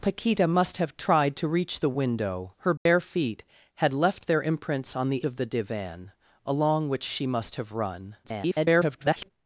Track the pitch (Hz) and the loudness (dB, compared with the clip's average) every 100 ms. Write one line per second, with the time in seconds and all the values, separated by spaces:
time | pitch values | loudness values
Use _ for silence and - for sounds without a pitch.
0 | 202 - 233 214 165 180 180 - 165 - | -2 -2 0 2 4 4 2 0 -4 -2
1 | - 160 143 143 151 170 175 - 147 135 | 2 4 4 0 -2 0 -2 0 0 2
2 | 131 117 101 92 92 _ 180 156 170 175 | 0 0 -2 -2 -8 _ -2 2 4 4
3 | - 180 131 104 _ _ _ - 151 135 | 2 -2 -2 -4 _ _ _ 0 0 4
4 | 175 - - 160 156 160 - 139 131 127 | 2 0 0 0 2 -2 -2 -4 -4 -4
5 | 135 135 147 127 117 123 101 110 95 85 | -2 0 -2 -4 -2 -2 -2 -6 -8 -12
6 | 90 _ _ _ - 143 151 156 151 131 | -16 _ _ _ -4 0 2 2 0 -4
7 | - - 131 120 110 - 107 107 101 90 | -4 -4 -2 -2 -4 -8 -6 -4 -4 -6
8 | 95 110 - 107 160 170 160 165 165 131 | -14 -16 -10 -4 -2 0 4 4 2 0
9 | 151 156 - _ | -2 -2 -6 _